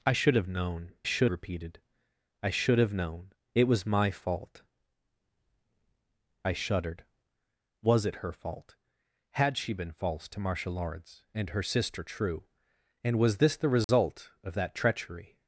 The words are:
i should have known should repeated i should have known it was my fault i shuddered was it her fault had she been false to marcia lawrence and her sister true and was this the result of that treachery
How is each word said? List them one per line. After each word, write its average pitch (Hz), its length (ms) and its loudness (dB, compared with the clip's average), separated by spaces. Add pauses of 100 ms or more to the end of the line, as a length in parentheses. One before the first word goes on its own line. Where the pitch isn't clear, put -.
i 131 80 4
should 127 240 4
have 98 120 2
known 87 560 -4
should - 280 2
repeated 85 540 -4 (600)
i 101 80 -2
should 120 300 2
have 104 140 4
known 87 400 -6 (200)
it 120 120 6
was 117 200 2
my 104 240 2
fault - 540 -6 (1800)
i 95 100 0
shuddered 85 520 -4 (760)
was 110 240 4
it 92 100 -2
her - 160 -8
fault - 440 -12 (560)
had 139 260 0
she - 160 -6
been 87 180 -6
false 82 380 -6
to - 100 -12
marcia 95 300 -4
lawrence 85 640 -8
and 107 160 -4
her 98 140 -4
sister - 400 -4
true 90 420 -4 (580)
and 120 160 0
was 110 180 4
this 151 180 4
the 151 140 -2
result 113 600 2 (100)
of 92 120 -10
that 92 200 -4
treachery - 720 -4